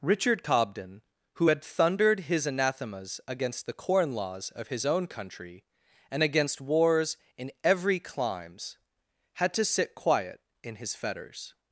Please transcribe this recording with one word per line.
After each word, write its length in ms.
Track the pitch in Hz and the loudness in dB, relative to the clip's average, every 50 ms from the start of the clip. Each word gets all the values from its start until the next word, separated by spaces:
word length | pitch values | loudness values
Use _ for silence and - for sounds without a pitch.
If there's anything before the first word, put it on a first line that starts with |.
Richard 420 | - 143 208 202 - 254 233 180 | 2 2 0 2 4 2 2 0
Cobden, 600 | - - 139 120 117 101 95 104 95 92 95 104 _ _ _ _ _ _ _ | 2 2 4 4 4 2 -2 -12 -12 -12 -14 -18 _ _ _ _ _ _ _
who 160 | - 170 | 2 4
had 160 | 160 151 147 - | 4 4 2 -2
thundered 580 | - - - 165 170 185 190 214 214 214 190 | -8 2 2 4 4 4 4 4 4 4 2
his 240 | 165 131 180 160 143 | 0 -2 -2 0 0
anathemas 720 | 147 131 135 135 131 131 - 131 110 101 95 95 92 - - _ | -2 0 0 0 0 0 -2 -8 -8 -8 -10 -10 -12 -12 -12 _
against 400 | - 131 127 135 123 123 - - | -10 -4 -4 -4 -4 -4 -6 -8
the 80 | - 113 | -8 -10
Corn 400 | - - - 185 190 170 147 123 | -6 -2 2 2 4 4 2 0
Laws 380 | 110 98 92 92 98 - - | -4 -4 -4 -6 -8 -10 -10
of 160 | - 113 113 | -10 -10 -8
his 180 | - 135 113 127 | -6 -6 -2 0
own 220 | 139 160 185 185 | 0 0 0 -2
country, 560 | - - 117 101 92 - - 90 87 87 92 _ _ _ _ _ _ _ _ _ _ | -4 -8 -10 -10 -10 -12 -14 -14 -14 -14 -18 _ _ _ _ _ _ _ _ _ _
and 120 | 135 147 | -2 0
against 400 | 156 151 139 156 147 139 - - | 0 4 4 2 2 2 -2 -8
wars 560 | 139 135 151 160 165 165 165 160 160 151 - _ _ _ _ | -2 0 4 4 6 6 4 4 2 0 -4 _ _ _ _
in 160 | - 127 135 - _ - | -10 -10 -10 -10 _ 2
every 340 | 170 190 180 175 202 190 | 2 4 4 2 0 0
climes, 800 | 180 - - - 147 127 113 98 87 85 85 87 104 - - - _ _ _ _ _ _ _ _ _ _ _ _ | 0 -4 -8 -4 -2 -2 -2 -2 -4 -10 -14 -14 -14 -14 -14 -14 _ _ _ _ _ _ _ _ _ _ _ _
had 200 | - 180 185 - | 0 0 0 2
to 100 | 226 220 | 0 0
sit 320 | - - - 170 - _ | 0 2 0 0 -2 _
quiet 440 | - - 175 147 113 92 90 - - _ _ _ _ | -4 2 2 2 2 2 -6 -12 -14 _ _ _ _
in 140 | - 120 113 | -12 -12 -10
his 180 | 107 120 104 - | -8 -8 -10 -8
fetters. 600 | - - 107 95 87 76 - - - - - _ _ _ _ | -4 -4 -4 -4 -6 -10 -12 -14 -14 -16 -16 _ _ _ _